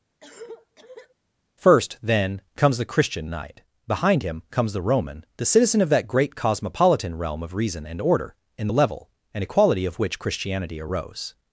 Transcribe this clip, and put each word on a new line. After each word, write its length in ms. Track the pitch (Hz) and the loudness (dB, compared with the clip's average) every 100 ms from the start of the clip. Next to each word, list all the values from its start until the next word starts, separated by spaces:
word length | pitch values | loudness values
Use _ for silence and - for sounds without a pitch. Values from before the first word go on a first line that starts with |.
| _ _ 294 - 466 440 _ _ 480 508 - _ _ _ _ _ | _ _ -20 -18 -16 -16 _ _ -20 -20 -20 _ _ _ _ _
First, 380 | 185 143 - - | 6 6 4 -8
then, 400 | 110 110 95 98 _ | 0 2 2 -4 _
comes 220 | - 143 123 | 0 2 2
the 80 | |
Christian; 440 | 117 - - - 78 | -2 0 0 -4 -8
knight 340 | 82 - - _ _ - | -8 -10 -18 _ _ -6
behind 340 | 101 185 170 | -2 2 0
him 200 | 90 80 _ | -2 -8 _
comes 220 | - 113 | -2 -2
the 80 | 98 | -2
Roman, 440 | 90 131 73 76 - - | 0 0 -2 -12 -18 -6
the 80 | 120 | 2
citizen 360 | 226 247 220 | 4 4 2
of 80 | 170 | 4
that 160 | 139 104 | 2 2
great 300 | 131 143 - | 0 0 0
cosmopolitan 800 | 113 104 95 - 180 143 90 82 | 0 0 -4 2 4 4 -2 -4
realm 260 | 82 76 | -6 -6
of 140 | 82 92 | -6 -4
reason 280 | 113 80 | -4 -4
and 180 | 78 87 | -8 -4
order, 340 | 139 143 - _ _ - | 0 0 -2 _ _ -8
in 100 | 107 | -2
the 80 | |
level 380 | 120 135 76 - _ _ 107 | 0 0 -2 -16 _ _ -8
and 80 | |
equality 420 | 98 - 208 101 90 | -2 2 4 2 -2
of 140 | - | -2
which 180 | 101 - | -4 -2
Christianity 640 | 104 - 98 95 85 78 | -6 -6 -4 -4 -6 -8
arose. 540 | 78 90 - - - _ _ | -6 -6 -6 -12 -14 _ _